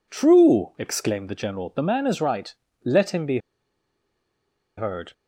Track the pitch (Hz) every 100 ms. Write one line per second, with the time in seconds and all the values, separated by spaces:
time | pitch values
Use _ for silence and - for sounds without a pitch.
0 | _ - 294 349 339 110 85 - 113 -
1 | - 104 98 101 107 98 90 - 160 247
2 | 277 180 151 107 - _ _ _ 123 156
3 | 196 175 147 127 _ _ _ _ _ _
4 | _ _ _ _ _ _ _ - 107 90
5 | 82 _